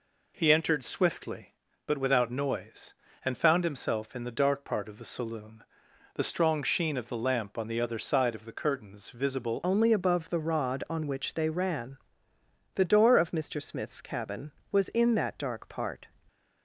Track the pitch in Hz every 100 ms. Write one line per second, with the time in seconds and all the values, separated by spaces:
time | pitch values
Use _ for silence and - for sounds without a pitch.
0 | _ _ _ - 156 156 156 147 - -
1 | 175 - - 107 - _ _ _ - 143
2 | 135 131 117 127 143 104 101 - - _
3 | _ _ 135 127 160 175 175 143 - 110
4 | 107 123 120 117 139 139 - 117 104 107
5 | 120 - 117 113 107 110 - _ _ _
6 | _ - 131 - 160 156 135 - 160 139
7 | 113 120 123 127 101 - 110 113 120 113
8 | - 139 127 110 110 - 151 135 104 101
9 | - 120 135 131 117 117 175 202 226 214
10 | 185 175 - 170 156 160 127 135 - 165
11 | 151 135 - - 160 160 185 147 120 135
12 | _ _ _ _ _ _ _ - 180 208
13 | 226 247 170 165 - 147 - 135 107 -
14 | - 131 107 104 143 _ _ 202 190 233
15 | 240 220 120 - 135 113 - - 110 71
16 | - _ _ _ _ _